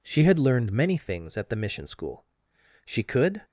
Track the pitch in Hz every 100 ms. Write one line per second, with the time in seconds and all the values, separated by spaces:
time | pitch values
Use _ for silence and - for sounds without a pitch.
0 | - 147 160 175 135 127 113 104 175 175
1 | - 87 80 104 98 110 107 - 73 -
2 | 76 - _ _ _ _ _ _ - -
3 | - 123 165 208 -